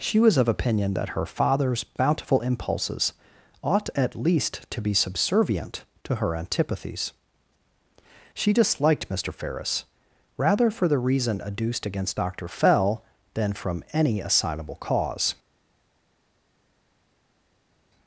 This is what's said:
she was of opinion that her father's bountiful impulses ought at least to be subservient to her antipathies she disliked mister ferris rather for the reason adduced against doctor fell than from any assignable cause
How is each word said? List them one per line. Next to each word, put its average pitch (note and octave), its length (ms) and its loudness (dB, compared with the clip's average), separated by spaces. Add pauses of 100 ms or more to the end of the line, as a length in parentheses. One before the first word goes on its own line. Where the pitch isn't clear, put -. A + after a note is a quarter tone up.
she - 160 0
was A3 180 6
of B2+ 120 4
opinion G#2 480 2
that G2+ 140 -2
her F2+ 180 -4
father's C3+ 560 0
bountiful - 580 0
impulses F#2+ 720 -2 (500)
ought F3 320 0
at B2+ 240 0
least D3 520 0
to - 100 -6
be G#2 140 0
subservient G#2+ 880 -2 (220)
to C3+ 100 -2
her G#2 200 0
antipathies - 760 -4 (1200)
she - 200 0
disliked D#3+ 580 2
mister F#2 220 -4
ferris - 540 -6 (500)
rather G#3 340 2
for F#3 160 0
the D3 120 4
reason B2 460 2
adduced A2+ 400 -4
against G2 320 -4
doctor F2+ 320 -4
fell A2+ 560 2 (300)
than G#2 200 -2
from F2+ 380 -4
any C3 300 0
assignable D#2 540 -2
cause - 580 -2 (2750)